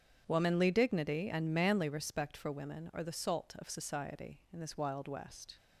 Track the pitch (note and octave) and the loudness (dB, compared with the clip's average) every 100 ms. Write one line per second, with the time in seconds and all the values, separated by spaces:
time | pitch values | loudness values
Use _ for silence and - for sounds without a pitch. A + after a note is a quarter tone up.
0 | _ - - E3 F3 F3 F#3 F#3 B3+ F3+ | _ -20 0 4 4 6 6 6 6 4
1 | D3+ D3+ G3+ D#3+ D#3+ D#3+ F#3 G#3 D3+ D3 | 2 0 0 0 2 4 4 4 2 -2
2 | - - D3 - D#3 C#3+ C#3+ D3 E3 - | -4 -4 -4 -4 -6 -6 -6 -8 -8 -6
3 | E3 - - E3+ - - - - - D3 | -6 -4 -2 -2 -4 -14 -10 -8 -4 -4
4 | C#3+ - - D3 _ E3+ D#3 - D3 C#3 | -4 -8 -10 -12 _ -10 -8 -4 -2 -2
5 | C#3 C#3 - - - - _ _ | -6 -8 -10 -14 -18 -20 _ _